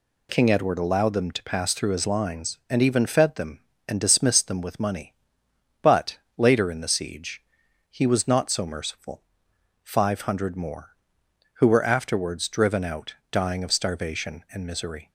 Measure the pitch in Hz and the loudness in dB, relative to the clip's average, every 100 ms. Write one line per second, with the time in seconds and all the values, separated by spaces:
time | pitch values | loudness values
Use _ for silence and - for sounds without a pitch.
0 | _ _ _ - 120 101 95 87 87 95 | _ _ _ 2 4 4 0 -2 0 2
1 | 110 101 90 - - 95 90 - 107 92 | 2 0 -4 -8 -6 -4 -4 -2 -2 -2
2 | 104 104 98 82 80 - _ 123 131 123 | -2 -2 -2 -6 -10 -12 _ 2 2 2
3 | 113 - 156 - 80 73 _ _ - 104 | 2 4 2 2 -10 -10 _ _ -6 -2
4 | 101 - 131 - - 92 90 - 107 90 | 2 4 4 2 0 -6 -6 -4 -4 -4
5 | - _ _ _ _ _ _ _ 156 98 | -10 _ _ _ _ _ _ _ 4 4
6 | - - _ - 117 127 92 82 80 - | 0 -16 _ 4 4 6 2 -4 -4 -4
7 | 78 78 78 - _ _ _ _ _ - | -4 -10 -14 -14 _ _ _ _ _ -2
8 | 127 120 - 127 - - 85 76 - - | 2 2 4 0 2 -6 -6 -8 -10 -12
9 | - 67 _ _ _ _ _ _ - 113 | -16 -16 _ _ _ _ _ _ -2 0
10 | 101 101 - 98 95 90 85 76 - _ | 2 0 -4 -4 -4 -4 -8 -8 -14 _
11 | _ _ _ _ _ _ 123 113 117 127 | _ _ _ _ _ _ 4 6 4 0
12 | - 104 87 87 - - 107 98 90 78 | 0 -4 -4 -6 -6 0 2 2 -2 -6
13 | - - _ 104 92 92 90 - 95 87 | -10 -20 _ -2 0 -4 -2 -2 -2 -4
14 | 85 80 - 78 _ 101 87 85 87 78 | -4 -6 -8 -12 _ -10 -8 -8 -8 -10
15 | - | -14